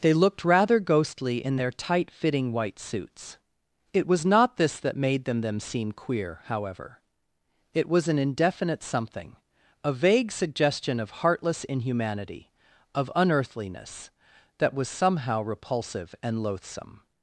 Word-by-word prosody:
They 160 -2 +6
looked 190 +4 +4
rather 195 +7 +6
ghostly 150 - +1
in 135 0 0
their 125 -1 0
tight 175 +7 -1
fitting 140 -6 -1
white 115 -4 -3
suits. - - -9 0.6
It 190 -4 +2
was 180 -2 +3
not 230 +6 +6
this 160 -4 +2
that - - -3
made 135 -1 0
them 120 -3 -1
them 110 -2 -3
seem 110 -1 -5
queer, 105 - -6
however: 105 -5 -7 0.7
it 160 0 +1
was 170 0 +3
an 160 -3 +2
indefinite 160 +4 0
something, 115 -4 -5 0.5
a 145 - 0
vague 210 - +4
suggestion 145 -8 0
of 110 - -4
heartless 170 -1 +1
inhumanity, 115 -7 -4 0.4
of 140 -1 -1
unearthliness, 130 - -1 0.5
that - - +2
was 135 -2 -3
somehow 150 -12 +1
repulsive 110 -4 -6
and 115 -2 -3
loathsome. 100 -3 -8
135 Hz, 140 wpm, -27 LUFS, 115-170 Hz, 0.7 s, They